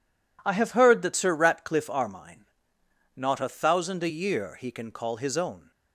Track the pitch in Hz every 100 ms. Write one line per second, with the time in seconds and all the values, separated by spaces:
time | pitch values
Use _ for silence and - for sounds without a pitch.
0 | _ _ _ _ 196 190 226 226 247 208
1 | 175 - 190 156 165 - - 156 - 139
2 | 110 92 78 - _ _ _ _ _ _
3 | _ - 131 131 131 - 156 175 170 185
4 | 170 160 196 143 95 - 127 - 113 -
5 | 117 117 139 135 175 92 _ _ _